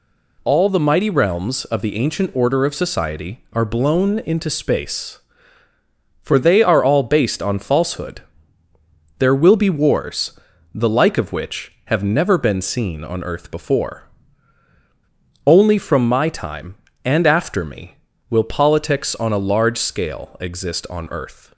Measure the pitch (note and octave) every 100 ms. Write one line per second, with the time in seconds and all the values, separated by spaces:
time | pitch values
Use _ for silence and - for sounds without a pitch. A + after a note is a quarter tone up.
0 | _ _ _ _ A#2 D3 G3 F#3+ D3 D#3+
1 | G#3+ D#3+ G2+ E2+ G2 C3 - A2 G#2+ G2
2 | C#3 - F#3+ C3 B2 C3 C#3 C#3+ - -
3 | D#2+ D#2 E2+ A2 _ A#2 A2+ A#2 C#3 E3
4 | G3 G#3+ - E3 D#3+ - - G2 C#2+ -
5 | - - _ _ _ _ _ _ _ _
6 | _ _ - C3+ D3 G3 F#3 D#3 C3 C#3+
7 | A#2+ D#3 A#2+ - F#2+ G2+ - C#3+ F3 -
8 | C#2+ - - _ _ _ _ _ _ _
9 | _ _ C3 C#3 E3+ G#3 G3 D3 D3 G2
10 | - - - - _ _ _ A2 A2+ A2+
11 | F#3 A3 G2 E2 D#2 - - _ - G#2+
12 | G2+ A#2 F3+ F3 A#2 F#2+ - - G#2 D#2
13 | D2+ F#2 F2 E2+ - E2+ - C3 D#2+ -
14 | - _ _ _ _ _ _ _ _ _
15 | _ _ _ _ - F3 G#3+ G#3 - C3+
16 | A#2+ B2 D#3+ - D#2 D2+ C2+ - _ _
17 | B2 D3+ E3 D#3+ - G2 D#2 B1 - _
18 | _ _ _ A2+ A2 - D3 D3+ - C#3
19 | - - A2+ G#2 G2 G#2 A2+ A#2+ - -
20 | E2+ - - - F2+ F2 F2+ - - E2+
21 | E2 E2 C2 - _